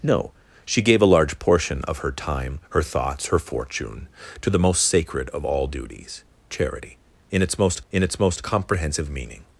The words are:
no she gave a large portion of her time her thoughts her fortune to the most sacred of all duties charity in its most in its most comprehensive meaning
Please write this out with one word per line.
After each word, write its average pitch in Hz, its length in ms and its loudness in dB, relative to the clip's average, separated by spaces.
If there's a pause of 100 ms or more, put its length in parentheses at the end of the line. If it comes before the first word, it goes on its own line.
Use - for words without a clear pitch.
no 123 280 2 (340)
she - 160 0
gave 110 200 6
a 104 40 8
large 82 340 6
portion 82 460 2
of - 140 -4
her 69 120 -4
time 67 480 -6 (120)
her 78 100 2
thoughts 69 460 -4
her 85 120 2
fortune 58 680 -8 (320)
to - 80 -2
the 98 100 2
most 90 280 4
sacred 76 420 0
of 73 160 -8
all 69 220 0
duties 60 560 -12 (260)
charity - 480 -6 (320)
in 95 120 2
its 90 160 0
most 95 320 2
in 95 120 2
its 90 160 -2
most 95 240 2
comprehensive 80 680 -2
meaning 64 340 -10 (160)